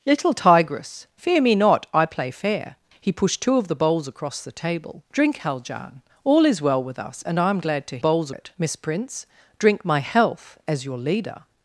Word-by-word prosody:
"Little 295 +4 +3
tigress! 170 -7 +3
Fear 355 -4 +2
me 245 -4 +5
not 210 0 +4
I 160 +1 +4
play 130 -5 -6
fair!" 200 +8 -4 0.2
He 195 - -1
pushed 190 0 0
two 260 +1 +2
of 240 -7 0
the 160 - -3
bowls 160 0 +1
across 145 +1 -8
the - - -13
table. 170 0 -7
"Drink, 295 0 +2
Haljan. 135 -2 -8 0.2
All 290 +4 +6
is 280 - +3
well 135 -3 +1
with 130 -1 -11
us, 130 - -10
and 170 - -3
I 180 +3 +3
am 200 - -1
glad 150 -4 -3
to 135 - -10
bowls 160 +2 +1
it. 135 - -14
Miss 160 -6 -3
Prince, 165 - -6 0.3
drink 210 -2 +3
my 155 -4 +2
health 210 - 0
as 145 -4 -2
your 130 -2 -8
leader." 165 - -4
165 Hz, 200 wpm, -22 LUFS, 145-215 Hz, 0.3 s, All